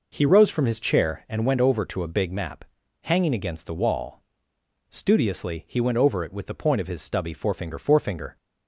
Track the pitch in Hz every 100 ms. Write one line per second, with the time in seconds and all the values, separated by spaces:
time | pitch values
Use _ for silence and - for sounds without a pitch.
0 | _ - 143 196 208 - 120 113 - 139
1 | 80 78 - 110 117 131 131 110 87 95
2 | 82 92 90 95 82 76 - _ _ _
3 | - 175 175 117 90 80 - 85 110 69
4 | 60 - _ _ _ _ _ _ _ -
5 | - 214 110 92 95 82 - 123 120 117
6 | 139 98 82 101 - 101 156 120 90 87
7 | - 104 82 80 107 95 85 71 - 151
8 | 117 82 69 _ _ _